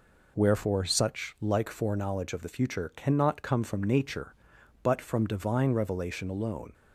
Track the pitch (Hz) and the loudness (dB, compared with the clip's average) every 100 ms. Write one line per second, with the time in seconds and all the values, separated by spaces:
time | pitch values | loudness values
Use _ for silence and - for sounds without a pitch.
0 | _ _ _ - 104 107 107 98 92 - | _ _ _ 2 4 4 2 0 0 2
1 | 110 - - - 107 104 113 - 110 101 | 0 -2 -14 -6 0 0 0 -2 -2 0
2 | 98 98 87 92 - - 127 - 80 - | -2 -2 -4 -6 -8 -2 -2 0 -6 -4
3 | - 143 143 - - 123 113 101 101 135 | 0 2 2 0 -2 0 0 -2 2 2
4 | 135 - - - - - - _ 123 127 | 2 -8 -10 -16 -20 -20 -20 _ 0 0
5 | - 120 107 104 107 123 135 117 104 92 | 0 0 0 0 0 2 2 2 0 -2
6 | 87 - 95 98 113 85 - _ _ | -4 -6 -6 -4 -4 -6 -10 _ _